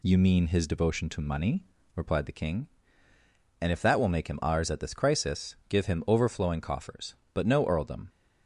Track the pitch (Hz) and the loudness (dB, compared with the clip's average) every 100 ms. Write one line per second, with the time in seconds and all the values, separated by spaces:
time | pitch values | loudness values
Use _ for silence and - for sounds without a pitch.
0 | 90 92 95 90 82 90 78 82 85 - | 6 6 6 6 4 2 0 0 0 0
1 | 80 - 73 69 85 185 - _ _ - | -6 -6 -4 -2 0 -2 -4 _ _ -10
2 | - 76 69 - 78 95 143 _ _ _ | -2 -2 -2 -6 -4 -4 -6 _ _ _
3 | _ _ _ _ _ _ 85 87 110 135 | _ _ _ _ _ _ -2 2 2 2
4 | 110 82 - 73 - 80 82 76 73 - | 2 0 -2 -4 0 0 -2 -4 -6 -2
5 | 139 151 - 73 - - _ 101 95 82 | 0 0 -2 -6 -10 -18 _ 0 0 -2
6 | - 113 120 - 90 82 - 69 - - | 2 2 2 0 -2 -2 -4 -6 -8 -14
7 | - _ _ - 92 143 - 82 69 - | -16 _ _ -2 0 2 2 0 -2 -10
8 | 101 _ _ _ | -12 _ _ _